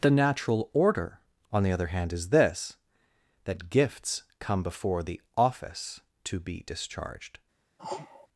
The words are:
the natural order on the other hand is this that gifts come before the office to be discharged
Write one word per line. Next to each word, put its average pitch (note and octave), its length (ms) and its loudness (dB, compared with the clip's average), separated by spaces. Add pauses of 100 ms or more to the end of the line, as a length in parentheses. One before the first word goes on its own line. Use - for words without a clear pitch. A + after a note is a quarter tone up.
the C#3+ 100 6
natural C#3 600 2
order D#3 460 2 (340)
on G#2 80 4
the F#2+ 100 4
other F2+ 160 0
hand F2 240 -2
is F2 180 -6
this C3 480 2 (680)
that E2+ 240 -6
gifts - 540 0 (160)
come F#2+ 240 -2
before F2 400 -2
the F2 180 -8 (160)
office - 640 -2 (220)
to - 160 -4
be E2+ 260 -8
discharged - 760 -10 (960)